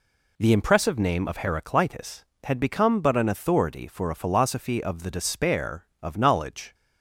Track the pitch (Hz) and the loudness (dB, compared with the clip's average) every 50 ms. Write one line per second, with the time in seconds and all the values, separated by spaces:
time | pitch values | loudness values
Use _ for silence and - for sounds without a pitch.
0 | _ _ _ _ _ _ _ _ 107 110 113 104 - - 196 208 - 226 165 113 | _ _ _ _ _ _ _ _ 4 6 6 4 6 4 4 4 4 0 0 0
1 | 98 90 85 87 95 82 - - - 98 80 78 - - - 143 185 - - - | 0 0 0 0 -2 -4 -6 -6 -4 -4 -4 -4 -6 0 0 0 0 0 -4 -10
2 | - - - - _ _ _ _ - - 135 123 139 131 - - 214 226 233 214 | -16 -16 -18 -18 _ _ _ _ -6 -6 -2 -2 -2 -4 0 2 2 2 2 2
3 | 156 143 120 123 113 107 101 - - - 175 156 92 76 - 65 62 - - - | 2 2 2 4 2 2 0 0 0 2 2 2 2 0 -2 -8 -14 -12 -6 -4
4 | 95 85 80 - - 90 92 107 131 127 - 127 - - 120 117 - 95 90 82 | -4 -4 -4 -4 -2 2 2 2 2 2 -2 -6 -4 -4 -4 -4 -4 -4 -6 -6
5 | 85 92 - 87 - - - - - 175 156 87 67 53 65 85 _ _ _ _ | -8 -6 -6 -4 -6 -6 -4 -2 -2 0 0 -2 -2 -6 -8 -10 _ _ _ _
6 | - 82 78 95 123 143 123 82 76 78 - - - - _ _ _ _ _ _ | -10 -8 -4 0 2 2 2 2 -2 -6 -10 -14 -18 -18 _ _ _ _ _ _